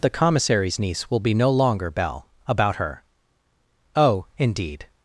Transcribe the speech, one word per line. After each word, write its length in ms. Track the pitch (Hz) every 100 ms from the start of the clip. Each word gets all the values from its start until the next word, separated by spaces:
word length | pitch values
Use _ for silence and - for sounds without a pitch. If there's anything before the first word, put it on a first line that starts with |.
The 80 | 139
commissary's 720 | - 165 156 - 107 95 -
niece 300 | 98 87 -
will 100 | 120
be 140 | 110
no 160 | 107 127
longer 400 | 131 131 101 87
belle 380 | 80 85 58 - _ -
about 280 | 113 104
her." 280 | - 82 - _ _ _ _ _ _ _ _ _ -
"Oh, 300 | 147 98 - -
indeed!" 480 | 127 101 82 73 - _